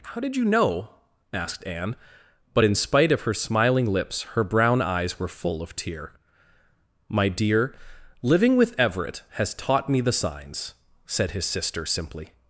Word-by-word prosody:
"How 235 - -9
did 275 0 -4
you 250 -3 +1
know?" 205 - +2 0.4
asked - - -6
Anne, - - -6 0.6
but 120 - +6
in 105 -2 +5
spite 140 +9 +4
of 145 - +2
her 110 -2 -1
smiling 120 +4 +2
lips 95 -3 -2
her 115 -1 +2
brown 115 +5 +3
eyes 90 -2 -2
were 90 - -3
full 85 -1 -5
of 85 - -11
tear. - - -8 0.9
"My 100 -2 +2
dear, 110 +5 +1 0.5
living 220 - +5
with 235 -1 +3
Everett 95 -7 0
has - - -2
taught 135 +1 0
me 135 -2 +3
the 125 0 +1
signs," 75 -7 -4 0.3
said - - -1
his - - -3
sister - - -3
simply. - - -5
115 Hz, 165 wpm, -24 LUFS, 95-135 Hz, 0.9 s, but